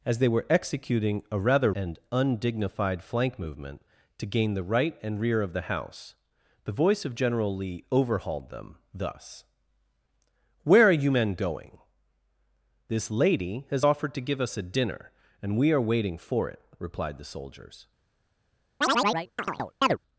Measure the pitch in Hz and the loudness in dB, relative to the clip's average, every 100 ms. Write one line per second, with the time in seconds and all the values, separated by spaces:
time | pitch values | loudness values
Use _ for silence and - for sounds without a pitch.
0 | 127 117 127 113 - 170 - 139 - 117 | -2 2 4 2 2 2 2 -8 0 0
1 | 107 104 - 104 104 139 123 98 92 80 | 2 -2 -2 -2 2 4 2 0 -4 -6
2 | _ 123 135 117 117 113 98 - 98 90 | _ 0 2 0 -2 -2 -4 -2 -2 -2
3 | - 117 127 120 82 71 71 71 _ _ | -4 -2 -2 -2 -10 -8 -12 -14 _ _
4 | _ - 104 113 107 98 90 113 160 - | _ -12 -4 0 0 0 0 0 0 -4
5 | 107 104 117 113 98 87 85 90 50 - | -8 -2 0 0 0 -4 -4 -6 -6 -16
6 | - _ _ _ _ _ - 104 175 208 | -20 _ _ _ _ _ -8 0 2 2
7 | 139 117 123 120 104 95 95 87 _ 127 | -4 -2 0 2 0 -2 -6 -8 _ 0
8 | 123 101 90 73 62 60 50 - _ 95 | 2 -2 -2 -6 -8 -14 -14 -20 _ -6
9 | 92 - - - _ _ _ _ _ _ | -6 -6 -18 -20 _ _ _ _ _ _
10 | _ _ _ _ _ _ 143 208 214 165 | _ _ _ _ _ _ 6 8 8 6
11 | 139 131 107 92 92 67 - - _ _ | 4 4 2 0 -4 -4 -12 -20 _ _
12 | _ _ _ _ _ _ _ _ _ 113 | _ _ _ _ _ _ _ _ _ -4
13 | - 110 175 143 90 110 - 139 147 147 | -2 2 2 2 -2 -6 -4 2 2 2
14 | 147 135 127 135 123 - 90 123 117 - | -4 -6 -4 -4 -2 -4 -4 -2 -2 -4
15 | - _ _ _ 104 107 147 147 113 117 | -14 _ _ _ -4 0 2 2 2 0
16 | 101 82 - 120 73 - _ - 87 - | -2 -6 -4 -2 -2 -8 _ -12 -10 -6
17 | 80 69 71 80 69 64 50 - - _ | -6 -8 -12 -12 -12 -16 -20 -20 -20 _
18 | _ _ _ _ _ _ _ _ 294 294 | _ _ _ _ _ _ _ _ 0 2
19 | 285 165 185 - - - 107 _ 269 117 | 2 0 -4 -8 -6 -6 -8 _ 0 0
20 | _ | _